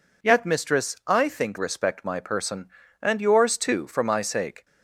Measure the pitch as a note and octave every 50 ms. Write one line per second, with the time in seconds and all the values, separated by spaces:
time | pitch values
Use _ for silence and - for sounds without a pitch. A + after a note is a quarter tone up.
0 | _ _ _ _ - A3 A#3 A#3 A#3 F3 D#3+ C#3 - - D3 C#3 - - - _
1 | _ - F#3 A3+ C#4 D4+ - - B2+ G#2+ G2+ - F#2+ E2+ - - - F#2+ - -
2 | - F#2+ F2+ F2+ - - A2 G2 - - G2+ F#2+ F2 _ _ - - _ _ _
3 | - G3+ A3 G#3 G#3 G#3 G#3+ A3+ A#3 A#3 - - - - A#3+ - - - - C#3
4 | A#2+ A2+ G#2+ G#2+ G#2 - - A2+ F#2 D2 - - _ _ _ _